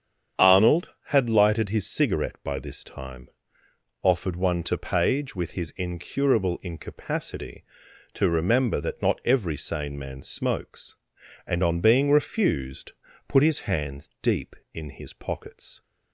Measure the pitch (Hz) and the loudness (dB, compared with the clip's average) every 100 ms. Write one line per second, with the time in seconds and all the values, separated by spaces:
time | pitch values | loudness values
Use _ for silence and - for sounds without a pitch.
0 | _ _ _ - 95 95 110 139 - _ | _ _ _ 2 6 8 6 2 -2 _
1 | - 143 120 110 104 107 101 107 - - | -2 0 2 4 4 2 0 -2 0 0
2 | 139 82 69 - 73 69 69 69 - - | 0 0 -2 -4 -6 -6 -6 -8 -10 -10
3 | 65 65 64 _ _ _ _ _ _ _ | -10 -10 -16 _ _ _ _ _ _ _
4 | 95 90 95 87 92 87 82 87 - 90 | 2 2 -2 0 0 0 -2 -4 0 0
5 | 90 135 143 92 85 - 82 - 90 85 | 2 0 -4 -4 -4 -4 -6 -4 -6 -6
6 | - - 139 117 90 87 90 85 - - | -6 0 2 4 2 -2 -6 -8 -10 -12
7 | - 156 - 82 67 - _ - - - | -6 -6 -4 -8 -10 -12 _ -20 -20 -20
8 | _ - 95 82 87 120 127 82 80 - | _ 0 2 2 4 2 2 0 -2 0
9 | 95 - 113 127 92 73 - 78 73 71 | 0 0 0 0 0 -4 -2 -2 -4 -4
10 | 67 67 - - 127 95 - - - - | -6 -8 -6 -4 -2 -2 -6 -14 -14 -16
11 | _ _ - - - 87 87 85 107 127 | _ _ -20 -20 -6 0 0 2 4 4
12 | 143 147 - - 185 76 65 67 - _ | 4 2 2 0 0 0 -4 -10 -14 _
13 | _ - _ 135 156 143 - 85 73 69 | _ -20 _ 4 4 0 -2 -2 -2 -8
14 | - _ 120 90 67 - _ 82 76 - | -14 _ 0 0 -4 -18 _ -10 -8 -8
15 | 69 - - 82 - - - - _ _ | -12 -10 -6 -6 -8 -12 -12 -12 _ _
16 | _ | _